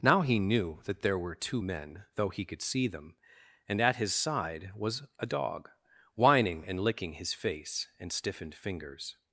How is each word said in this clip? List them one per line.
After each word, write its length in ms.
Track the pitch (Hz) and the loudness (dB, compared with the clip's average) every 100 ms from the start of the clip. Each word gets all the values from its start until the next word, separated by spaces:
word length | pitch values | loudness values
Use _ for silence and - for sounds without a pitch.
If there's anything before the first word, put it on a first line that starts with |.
Now 180 | 127 190 | 6 6
he 180 | 143 113 | 6 4
knew 400 | 95 117 87 78 | 4 4 2 -4
that 180 | - 98 | -8 0
there 160 | 104 95 | 2 2
were 180 | 87 | -2
two 260 | 85 - 127 | -6 -4 -2
men, 460 | 95 82 73 80 - | -2 -4 -6 -14 -10
though 140 | - 101 | -2 -2
he 160 | 95 | -2
could 180 | 95 82 | -8 -6
see 240 | - 131 127 | -4 -2 -2
them, 300 | 78 78 _ _ - - _ - | -4 -14 _ _ -20 -20 _ -4
and 120 | 104 | 2
at 160 | 120 120 | 2 2
his 180 | 104 | 0
side 560 | - 160 143 82 82 95 | 0 0 -2 -2 -6 -10
was 280 | 104 107 123 143 - | -4 -4 -4 -12 -10
a 80 | 117 | -4
dog, 420 | 143 62 80 - _ _ _ _ | -2 -2 -4 -12 _ _ _ _
whining 500 | - 127 139 104 80 80 | 6 8 8 4 -2 -6
and 140 | 92 | -2
licking 340 | 107 - 87 | -2 -2 -6
his 180 | 73 90 | -6 -8
face 560 | - 107 76 76 - - _ | -4 -4 -4 -8 -8 -8 _
and 140 | 90 | -8
stiffened 420 | - 104 - 82 | -4 -4 -6 -12
fingers. 600 | - 104 90 73 69 - - _ | -8 -6 -6 -8 -12 -14 -16 _